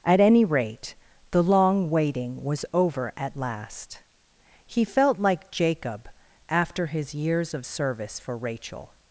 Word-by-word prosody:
At 180 +3 +5
any 225 +3 +8
rate, 125 - -2 0.4
the 175 -1 +4
long 190 -1 +4
waiting 140 -6 -2
was 145 +1 -3
over 150 -10 0
at 135 -1 -7
last. 115 -5 -8 0.6
He 230 -1 0
felt 270 +4 +3
like 195 -2 0
Jacob 155 - -2 0.4
after 170 +2 0
his 150 -2 -5
years 165 +2 -2
of 130 -5 -7
service 130 -9 -5
for 125 -2 -8
Rachel. 115 -1 -9
155 Hz, 140 wpm, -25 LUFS, 125-180 Hz, 0.6 s, any